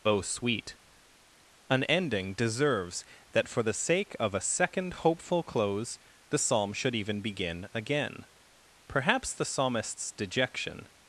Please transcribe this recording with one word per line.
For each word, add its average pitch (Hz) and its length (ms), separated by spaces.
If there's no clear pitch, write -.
Bo 104 180
sweet - 540
an 131 160
ending 113 480
deserves 113 720
that 113 160
for - 160
the 107 100
sake 185 440
of 107 160
a 98 60
second - 640
hopeful 165 400
close 104 560
the - 80
Psalm 104 340
should 120 240
even 104 260
begin 95 540
again. 123 500
Perhaps 180 460
the 151 120
psalmist's - 640
dejection - 800